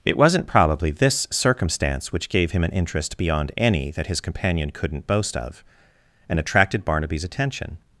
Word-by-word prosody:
It - - +1
wasn't 170 +5 +5
probably 80 0 +3
this 135 - +2
circumstance 80 - 0
which - - -4
gave 85 -2 +1
him 90 -2 0
an 85 - -1
interest 80 -4 -3
beyond 75 -5 -1
any 95 - +1
that - - -6
his - - -1
companion 80 -6 -3
couldn't 70 -1 -7
boast 105 +1 0
of, - - -10 0.6
and 85 - -1
attracted 95 +5 +3
Barnaby's 80 0 -2
attention. 130 - -5
85 Hz, 165 wpm, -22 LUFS, 80-105 Hz, 0.6 s, wasn't